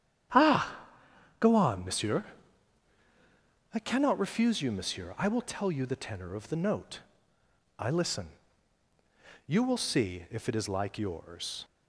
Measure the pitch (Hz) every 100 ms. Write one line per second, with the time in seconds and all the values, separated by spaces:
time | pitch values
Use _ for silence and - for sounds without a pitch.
0 | _ _ _ 254 311 196 - - - -
1 | - - - _ 226 226 156 95 92 -
2 | 107 143 - - _ _ _ _ _ _
3 | _ _ _ _ _ _ _ 220 - 247
4 | 277 190 196 - 233 214 135 98 90 -
5 | 85 - 196 233 - - 202 143 127 135
6 | - 98 90 101 - 160 196 123 - -
7 | - _ _ _ _ _ _ - 110 170
8 | 170 - 82 - _ _ _ _ _ _
9 | _ _ - - - 180 254 247 - 151
10 | 98 90 85 110 - 110 104 95 101 -
11 | 101 80 - 87 - - - _